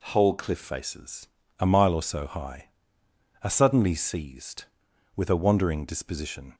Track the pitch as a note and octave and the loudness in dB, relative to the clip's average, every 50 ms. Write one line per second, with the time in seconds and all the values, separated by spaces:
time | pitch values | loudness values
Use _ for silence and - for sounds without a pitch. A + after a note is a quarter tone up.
0 | - - - G#2+ G2+ G2 F#2 - - - F2+ - - - C#2 C2 - - - B1 | -16 0 2 4 4 4 2 0 -4 -4 -6 -6 -4 -8 -8 -8 -8 -12 -14 -14
1 | - - - - - _ _ _ _ _ _ _ - F#2 F#2 G2 G2+ F#2+ E2+ D#2+ | -18 -18 -18 -18 -20 _ _ _ _ _ _ _ 2 4 6 6 6 4 2 0
2 | D#2 - - D2+ D2 C#2+ - - C#2+ C2+ B1+ C#2 - _ _ _ _ _ _ _ | -4 -4 -6 -8 -8 -8 -10 -10 -10 -10 -12 -16 -18 _ _ _ _ _ _ _
3 | _ _ _ _ _ _ _ _ - G2+ - - F#3 F3 C3+ B2+ G#2 F#2 E2 D2+ | _ _ _ _ _ _ _ _ -6 -4 4 4 4 6 6 4 4 4 0 -2
4 | - - - F2 D2+ C#2 C2 C2 - - - - - _ _ _ _ _ _ _ | -4 -6 -6 -8 -8 -10 -14 -16 -18 -16 -16 -16 -18 _ _ _ _ _ _ _
5 | _ _ _ - F#2 F2+ F#2+ E2+ E2+ G2+ G#2 G2 F#2+ E2+ D#2 D2+ D2 C2 D#2 - | _ _ _ -4 0 2 2 2 4 4 4 4 2 2 0 -2 -4 -6 -8 -10
6 | - - E2 D2+ D2+ D2 - - C2+ C2+ B1+ | -8 -8 -8 -8 -8 -10 -10 -14 -14 -16 -18